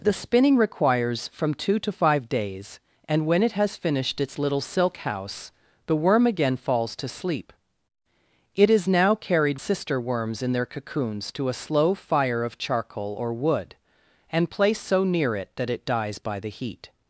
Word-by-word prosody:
The 210 - +3
spinning 250 +8 +4
requires 120 - +2
from 155 -2 -2
two 200 +8 0
to 215 -1 -3
five 150 - +2
days, 100 -2 -5 0.3
and 155 0 +1
when 170 +5 +4
it 235 - +3
has 205 0 0
finished 140 -6 -1
its 140 0 -4
little 140 -1 0
silk 180 +6 0
house, 100 -1 -7 0.3
the 160 - +2
worm 195 +10 +5
again 155 - +2
falls 120 -4 -1
to 135 - -6
sleep. 160 +3 -6 1.0
It 205 +2 +7
is 215 -4 +4
now 190 +2 +5
carried 155 -10 +1
sister 150 -6 -2
worms 115 -2 -4
in 125 - -1
their 125 0 0
cocoons 115 -7 -5
to 135 -3 -3
a 125 - -4
slow 155 +5 +2
fire 135 -10 0
of 120 -1 -6
charcoal 105 -4 -4
or 120 -1 -3
wood, 145 +6 -2 0.5
and 165 +1 0
placed 205 +1 +2
so 190 0 +2
near 155 - +1
it 95 - -9
that 125 -1 -4
it 120 - -5
dies 110 -5 -2
by 105 -3 -6
the 110 - -7
heat. 95 - -10
145 Hz, 180 wpm, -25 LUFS, 120-185 Hz, 1.0 s, It